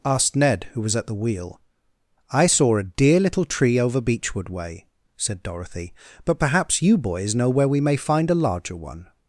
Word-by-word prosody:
asked 135 0 +2
Ned, 140 -9 +2
who 115 - -6
was 110 +1 -1
at 115 - -4
the 115 - -7
wheel. 100 -5 -6 0.7
"I 160 +7 +4
saw 135 -10 +4
a 100 - -3
dear 135 - +3
little 185 -1 0
tree 125 -6 +1
over 125 +2 0
Beechwood 115 -6 -4
way," 85 -3 -11 0.3
said 95 -4 -4
Dorothy, 85 0 -11 0.3
"but 170 -2 -1
perhaps 165 +2 +1
you 210 +7 +5
boys 95 - -4
know 120 +1 +1
where 140 +2 +2
we 140 +1 +1
may 145 0 +1
find 155 +4 -1
a - - +4
larger 90 - -3
one." 85 +1 -16
120 Hz, 195 wpm, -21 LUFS, 90-145 Hz, 0.7 s, you